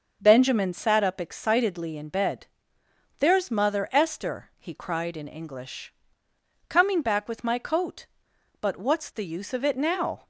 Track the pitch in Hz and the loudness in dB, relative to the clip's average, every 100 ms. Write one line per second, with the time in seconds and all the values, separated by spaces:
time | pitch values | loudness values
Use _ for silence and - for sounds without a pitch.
0 | _ _ 196 233 262 226 190 175 226 214 | _ _ 8 8 8 4 0 -2 2 2
1 | 196 180 170 - 226 226 226 170 165 151 | 2 -2 -10 -6 0 2 0 -4 -8 -6
2 | 151 190 190 127 - _ _ _ _ _ | -6 -2 -2 -4 -14 _ _ _ _ _
3 | _ _ 302 381 359 214 208 202 - 269 | _ _ 2 2 0 0 0 0 0 2
4 | 320 - 175 113 - _ - - - 165 | 2 -2 -6 -6 -12 _ -14 -12 -6 -4
5 | 170 165 147 160 160 131 131 - - _ | -4 -8 -10 -10 -10 -10 -12 -14 -16 _
6 | _ _ _ _ _ _ _ 339 392 370 | _ _ _ _ _ _ _ 2 4 2
7 | 233 208 220 226 226 247 - 330 359 - | 0 -2 -2 -6 -2 -2 0 -2 -2 -8
8 | - _ _ _ _ _ 202 - 220 320 | -20 _ _ _ _ _ -4 -2 -2 -2
9 | - - 185 170 202 247 277 254 302 381 | -4 -8 -6 -6 -6 -2 -2 0 -2 -2
10 | - - | -4 -6